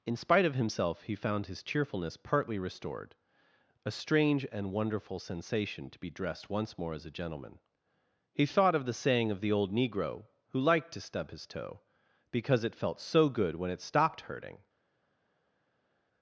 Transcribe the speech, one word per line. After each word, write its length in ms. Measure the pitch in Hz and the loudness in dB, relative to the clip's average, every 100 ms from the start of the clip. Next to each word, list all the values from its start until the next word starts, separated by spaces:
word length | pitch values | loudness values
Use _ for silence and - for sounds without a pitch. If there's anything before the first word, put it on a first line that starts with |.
In 100 | - | -2
spite 300 | 117 - 175 | -4 4 4
of 100 | 175 | 6
himself 480 | 131 110 - 90 82 | 2 0 2 0 0
he 120 | - | -6
found 300 | 101 113 104 | -4 -2 -2
his 180 | 98 90 | -4 -10
cheerfulness 540 | - 147 143 95 82 - | -4 -2 -2 -2 -4 -6
partly 400 | - 143 110 104 | -2 0 0 -4
restored. 580 | 92 - 85 58 52 _ _ _ _ _ _ _ | -4 -6 -8 -8 -10 _ _ _ _ _ _ _
A 60 | 123 | -8
strange 540 | - - 156 151 143 131 | -8 0 4 4 2 -2
and 200 | - 98 | -6 -2
wonderful 480 | 101 110 107 - 92 | 0 0 -2 -4 -10
sensation 680 | - 90 - 113 101 - 67 | -6 -8 -2 -2 -2 -6 -12
to 100 | - | -10
be 100 | 90 | -12
dressed 400 | - 90 80 - | -4 -4 -6 -4
once 280 | 101 107 - | -4 -4 -6
more 160 | 85 | -6
as 120 | 78 | -6
a 60 | 82 | -8
gentleman. 480 | 73 85 76 58 - _ _ _ _ _ _ _ | -8 -6 -6 -12 -18 _ _ _ _ _ _ _
He 120 | - | -2
thought 300 | 143 - 190 | 2 6 6
of 100 | 160 | 4
the 80 | 127 | 0
saying 380 | 113 143 120 113 | 0 2 4 4
of 100 | 98 | 2
the 100 | 104 | 2
old 200 | 104 98 | 2 2
negro, 560 | 107 127 98 78 60 - _ _ | 2 2 0 -2 -4 -14 _ _
who 100 | 135 | 0
liked 340 | 143 170 - | 4 2 0
to 80 | 98 | -12
stub 300 | - 98 78 | -8 -8 -6
his 160 | 80 - | -12 -10
toe, 340 | - 50 - _ _ _ _ _ | -10 -10 -12 _ _ _ _ _
because 320 | 120 110 127 | -4 2 2
it 120 | 110 | 2
felt 240 | - 98 82 | -2 -4 -4
so 300 | - 165 151 | 2 4 4
good 260 | 117 90 | 4 0
when 160 | 82 90 | 0 -4
it 100 | 90 | -4
stopped 400 | - 147 156 - | 0 2 2 0
hurting! 420 | - 62 - 50 _ _ _ _ _ _ _ _ _ _ _ _ _ _ _ _ | -10 -10 -10 -16 _ _ _ _ _ _ _ _ _ _ _ _ _ _ _ _